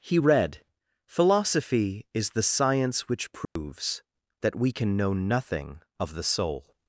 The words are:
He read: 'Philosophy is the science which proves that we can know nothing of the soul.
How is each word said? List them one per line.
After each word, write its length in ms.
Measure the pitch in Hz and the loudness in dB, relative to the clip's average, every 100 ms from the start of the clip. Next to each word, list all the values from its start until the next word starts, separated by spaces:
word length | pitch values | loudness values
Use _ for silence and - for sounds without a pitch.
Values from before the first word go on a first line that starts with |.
He 140 | - | 2
read: 480 | 170 147 143 85 - _ _ _ _ | 2 6 4 2 -4 _ _ _ _
'Philosophy 1000 | _ - 175 202 - 156 - 120 101 98 - | _ 2 4 4 2 -2 0 0 0 -4 -6
is 160 | 113 107 | -4 -2
the 180 | 113 - | 0 0
science 640 | - 135 135 127 120 - | 2 2 2 0 -2 -4
which 220 | 120 - | -6 -6
proves 720 | - - 80 76 65 - - _ _ _ _ | -10 -8 -8 -8 -6 -6 -6 _ _ _ _
that 120 | 110 | -4
we 180 | - 127 | 0 -2
can 240 | - 110 98 | 0 0 2
know 160 | 98 | 0
nothing 680 | 95 95 123 - 80 71 78 _ _ | 0 0 -2 -2 -6 -6 -16 _ _
of 140 | 82 | -6
the 80 | 80 | -4
soul. 520 | - - 87 69 _ _ | -4 -2 -2 -4 _ _